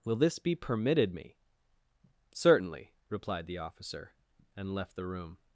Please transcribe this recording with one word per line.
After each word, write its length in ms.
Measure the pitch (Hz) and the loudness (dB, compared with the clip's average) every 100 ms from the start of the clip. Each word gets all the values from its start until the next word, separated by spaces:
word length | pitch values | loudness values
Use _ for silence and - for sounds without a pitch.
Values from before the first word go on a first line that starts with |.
Will 120 | 117 | -2
this 240 | 113 160 - | 2 2 2
be 160 | 175 | -4
permitted 580 | 165 - 113 117 160 104 | -4 -2 0 2 4 2
me?" 240 | 82 76 _ _ _ _ _ _ _ _ _ _ | -2 -12 _ _ _ _ _ _ _ _ _ _
"Certainly," 600 | - 170 151 92 73 - _ _ | 2 6 6 4 -10 -16 _ _
replied 360 | 104 - 90 85 | -8 -6 -6 -6
the 100 | 87 | -8
officer, 560 | 82 - - 73 - _ _ _ _ | -8 -10 -12 -12 -14 _ _ _ _
and 180 | - 98 | -10 -6
left 220 | 98 90 | -6 -6
the 100 | - | -8
room. 320 | 92 92 85 87 _ | -8 -8 -10 -14 _